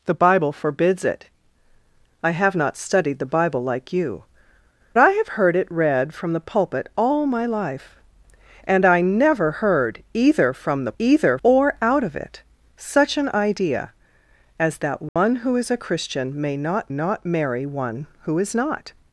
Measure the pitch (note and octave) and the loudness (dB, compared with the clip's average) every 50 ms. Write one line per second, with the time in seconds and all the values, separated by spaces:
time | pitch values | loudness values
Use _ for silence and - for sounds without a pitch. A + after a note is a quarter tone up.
0 | _ - E3+ - F3 F3+ F#3+ F#3+ D#3+ C#3+ D3 - - D3+ C#3+ - E3 F3+ F#3+ F3+ | _ -4 0 4 4 4 4 4 2 -2 -4 -4 -6 -6 -2 0 0 0 0 0
1 | - A#2 - _ - _ _ _ _ _ _ _ _ _ _ _ _ _ _ _ | -2 -4 -4 _ -12 _ _ _ _ _ _ _ _ _ _ _ _ _ _ _
2 | _ _ _ _ - E3 E3+ D#3+ G3+ G3 F#3+ F3 D3 C3+ - - - - - F#3+ | _ _ _ _ -2 -2 0 2 0 2 2 2 -2 -2 -2 -6 -6 0 0 0
3 | F3 C#3+ C#3 C3+ C#3 C3 D#3 D#3+ E3+ E3+ D3 B2+ B2 C3 A#2+ B2+ _ - F3 F3+ | 2 0 -4 -4 -6 -2 0 0 0 0 -2 -4 -4 -4 -6 -6 _ -6 -4 -4
4 | F3 C3 G2 D#2 - _ _ _ _ _ _ _ _ _ _ _ _ _ _ A3+ | -4 -4 -6 -10 -14 _ _ _ _ _ _ _ _ _ _ _ _ _ _ 4
5 | C4+ F#4 G4 G#4 A4 - - A3 G3 F3 E3 F#3 - - E3+ E3 D#3+ D3+ C#3 B2+ | 4 4 4 0 -4 -4 -2 2 2 2 2 2 -2 -2 -2 0 2 2 2 2
6 | C3+ D3+ - - - E3+ E3 E3 _ - - A3 F3+ - - C3 - - _ - | 0 -2 -6 -8 -6 -4 -4 -4 _ -2 -2 -2 0 0 -2 -8 -8 -6 _ -2
7 | A3 B3+ D4 D4+ D4+ C#4 B3 A3+ A#3 A#3+ A3+ G#3+ G3 D3 C3+ C3+ - - - _ | 0 0 0 0 0 -2 -2 -2 -2 -4 -4 -4 -4 -6 -6 -8 -12 -18 -20 _
8 | _ _ _ _ _ _ _ _ _ _ - - - - G3 F#3+ F#3+ F#3 F3 F3 | _ _ _ _ _ _ _ _ _ _ -20 -14 -2 0 2 4 6 6 6 6
9 | F3 F#3 G3 A3 C#4 D#4 D#4 G#3+ E3+ D#3 D3+ - A3 G#3 F3+ D3 B2 A2+ G#2+ - | 4 2 2 4 2 2 2 2 0 -2 -2 0 0 2 2 2 0 0 -4 -10
10 | - _ _ A3+ B3 C#4+ D4+ - D3 B2 C3 - - D#3+ C#3+ C#3 C3 A2 - - | -20 _ _ 2 2 4 4 4 2 2 0 -2 -4 -2 -2 -2 -2 -6 -4 -2
11 | A3+ B3 C#4+ D4+ - D3 B2 - - A#3 B3+ C4 C#4 C#4+ - - A3+ A3+ C4 D4 | 2 2 4 4 4 2 2 4 4 4 4 4 2 0 -2 0 0 0 0 0
12 | B3+ E3 C#3 - - - - - _ _ _ _ _ _ _ _ - - - C#4 | -2 -4 -6 -8 -12 -12 -16 -20 _ _ _ _ _ _ _ _ -18 0 2 2
13 | C#4+ - - D4 C#4+ C4+ - G#3 G#3 G#3 G3 - F#3+ D#3+ B2 G#2 - - _ _ | 2 2 0 -4 -4 -2 0 0 0 0 0 0 -2 -2 -2 -4 -6 -10 _ _
14 | _ _ _ _ _ _ _ _ _ _ _ - E3 D#3+ D3+ - - D3 C3+ - | _ _ _ _ _ _ _ _ _ _ _ -2 -2 -2 -2 -4 -4 -6 -4 -6
15 | D#3 D3+ _ E3 F#3+ A3+ B3+ B3 A#3 C4 B3 B3 A#3 - B3 A#3+ - - F#3 D#3+ | -10 -6 _ 0 2 2 0 0 -2 -2 -2 -2 -2 -2 -4 -6 -4 -6 -6 -6
16 | - - - C#3+ B2+ C3 C#3+ D3 D3 D3 C#3 C#3+ C#3+ D#3+ F#3 A3 - _ C#3 C#3 | -4 -6 -6 -4 -4 -4 -4 -4 -4 -4 -4 -4 -4 -4 -4 -4 -6 _ -6 -4
17 | D#3 F#3 G#3+ - _ F3 E3+ D#3+ D3+ C3+ A#2+ B2 C3+ C#3+ C#3 C#3 C3 A#2+ A2 B2+ | -4 -4 -4 -6 _ -4 -2 -2 -2 -2 -4 -4 -6 -6 -6 -6 -6 -6 -6 -8
18 | D3 - _ _ - E3+ D#3 E3+ G3+ - - A3+ C4 D#4 C#4+ - _ - _ _ | -12 -14 _ _ -6 -4 -2 -2 -2 -2 -2 -4 -2 -2 -6 -8 _ -20 _ _
19 | _ _ | _ _